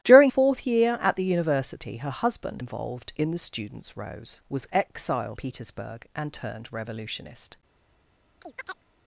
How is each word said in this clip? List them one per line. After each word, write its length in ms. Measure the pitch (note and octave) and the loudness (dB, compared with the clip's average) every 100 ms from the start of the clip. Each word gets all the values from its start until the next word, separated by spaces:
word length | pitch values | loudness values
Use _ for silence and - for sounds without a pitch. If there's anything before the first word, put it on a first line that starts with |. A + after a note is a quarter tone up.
During 280 | - C4 C#4 | 12 10 10
fourth 400 | C4+ C4+ C4 B3 | 6 2 2 0
year 340 | A#3 A#3 A#3+ | 4 4 2
at 140 | G3 - | 0 0
the 80 | |
university 720 | F#3 F3 D#3+ C#3 C3+ - A#2 A2+ | 0 2 2 0 0 -8 -10 -8
her 120 | C#3 | -8
husband 540 | B2 A#3+ - - - | -2 -2 -2 -8 -8
involved 560 | B2 A2+ A#2 B2 - - | -8 -8 -8 -8 -12 -4
in 160 | D#3 | -2
the 60 | F3 | -2
students' 580 | - - G#2 G#2+ - - | -6 -8 -8 -12 -14 -12
rows, 460 | G#2 - A#2 - _ | -12 -10 -10 -12 _
was 180 | C#3 - | -6 0
exiled 680 | F#3 - - - C3 A2 | -2 -2 -6 -2 -2 -4
Petersburg, 720 | G#2+ C3 - A2+ - A2 - - | -8 -10 -8 -10 -10 -12 -12 -12
and 200 | - D3 | -8 -8
turned 360 | - A2+ A2+ A2+ | -6 -8 -10 -10
revolutionist. 880 | A2+ A2+ A2+ G#2+ - - A#2 - - _ _ _ _ _ _ _ _ E4 - B4+ F#4+ _ _ _ _ | -10 -8 -10 -8 -10 -12 -16 -16 -18 _ _ _ _ _ _ _ _ -20 -16 -14 -16 _ _ _ _